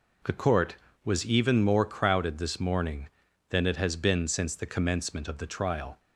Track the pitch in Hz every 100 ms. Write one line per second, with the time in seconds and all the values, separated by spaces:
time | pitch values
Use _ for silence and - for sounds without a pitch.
0 | _ _ - - 143 104 82 - _ _
1 | - 90 110 117 120 120 101 104 107 -
2 | 101 95 85 76 82 - 92 92 85 71
3 | 71 _ _ _ _ 92 90 85 95 82
4 | 98 90 80 - 85 - - - 87 90
5 | - 87 73 78 78 - 95 80 65 -
6 | _